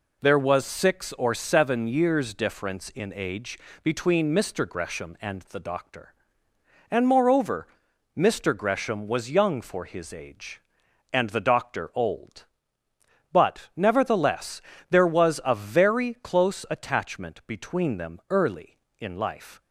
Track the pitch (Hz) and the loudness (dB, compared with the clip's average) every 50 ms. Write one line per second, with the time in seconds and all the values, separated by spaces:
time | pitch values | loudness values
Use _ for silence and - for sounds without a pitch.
0 | _ _ _ _ - 139 147 143 135 135 139 135 127 - - - - 185 185 - | _ _ _ _ 4 4 4 4 4 4 4 2 2 -2 -6 2 2 2 2 0
1 | - - - - 131 120 113 - - - - 160 151 131 131 117 113 113 123 151 | -12 -14 -6 -2 -2 -2 -2 -2 -2 2 4 4 4 4 0 -2 -2 -2 0 0
2 | 170 170 160 151 131 113 101 - 113 98 - - - 98 95 92 - - - - | 2 2 2 0 -2 -4 -4 -4 -4 -4 -4 -4 -6 -6 -6 -8 -12 -14 -10 -8
3 | 107 98 85 101 95 92 92 107 120 - - - - - - - _ 156 160 - | -8 -8 -6 -6 -6 -6 -6 -8 -8 -12 -16 -16 -18 -20 -20 -4 _ -2 -2 0
4 | - 180 175 165 156 151 151 196 214 - - - 127 87 - 87 85 - - - | 0 2 2 2 2 2 2 0 0 0 -4 -6 -6 -4 -4 -6 -6 -6 -6 -10
5 | 95 82 82 _ 107 104 98 95 - _ - 98 87 87 87 90 - _ - - | -10 -12 -12 _ -8 -8 -8 -8 -12 _ -14 -10 -8 -8 -8 -8 -10 _ -20 -20
6 | - - _ _ _ _ _ _ _ _ _ _ _ _ _ _ _ _ - 233 | -20 -20 _ _ _ _ _ _ _ _ _ _ _ _ _ _ _ _ 0 2
7 | 247 254 262 262 247 247 262 277 233 131 101 80 - _ _ _ _ _ _ _ | 4 4 4 6 6 6 4 4 2 0 -4 -6 -6 _ _ _ _ _ _ _
8 | _ _ _ - 165 226 - - - 165 120 90 104 101 98 - - - 110 104 | _ _ _ 2 2 2 2 2 0 0 0 0 0 -2 -2 -2 -2 -6 -6 -6
9 | 104 101 117 123 110 120 147 190 208 202 151 120 - - - 92 87 - - 92 | -4 -4 -4 -4 -4 0 0 2 2 2 -2 -4 -8 -8 -10 -10 -10 -8 -12 -12
10 | 82 - - 82 73 71 71 _ - - - - _ _ _ _ _ _ _ _ | -12 -12 -14 -14 -14 -16 -18 _ -18 -18 -18 -18 _ _ _ _ _ _ _ _
11 | _ _ - 127 120 104 104 113 92 131 120 120 - _ - 92 82 - _ 123 | _ _ -2 -2 -2 0 -2 0 2 4 2 2 2 _ -8 -10 -10 -6 _ -2
12 | 120 107 85 - - - _ - - _ _ _ _ _ _ _ _ _ _ _ | -2 -2 -2 -6 -12 -20 _ -20 -20 _ _ _ _ _ _ _ _ _ _ _
13 | _ _ _ _ _ _ - 180 143 98 - - - - _ 151 185 214 226 269 | _ _ _ _ _ _ 4 4 4 4 0 -8 -20 -16 _ 2 2 4 4 4
14 | 262 254 233 190 151 127 90 - - - - - _ - - - - _ 180 180 | 2 2 2 2 2 0 0 -2 -10 -14 -14 -16 _ -20 -20 -20 -4 _ 4 4
15 | 185 170 156 170 170 165 147 - - 131 120 104 104 104 110 160 185 208 220 247 | 6 6 4 4 4 4 2 -2 0 0 -2 -2 -2 0 4 4 6 6 4 0
16 | 247 240 233 _ - - - 180 180 196 190 - - - - - - - 139 117 | -4 -4 -8 _ -10 0 2 2 2 2 0 -6 -8 -8 -8 -8 -4 -2 -2 -2
17 | - - - - 90 82 80 - _ - 113 - - - - 180 180 151 110 90 | -2 -4 -12 -12 -12 -12 -12 -16 _ -12 -12 -12 -10 -6 -4 -2 0 0 -2 -4
18 | 85 82 82 87 _ _ 190 196 180 123 92 78 - _ _ _ _ _ _ _ | -6 -10 -10 -16 _ _ 0 2 2 0 -2 -6 -14 _ _ _ _ _ _ _
19 | 117 98 87 92 107 95 76 - - - - - _ _ | -10 -10 -4 -4 -4 -4 -4 -8 -18 -20 -20 -20 _ _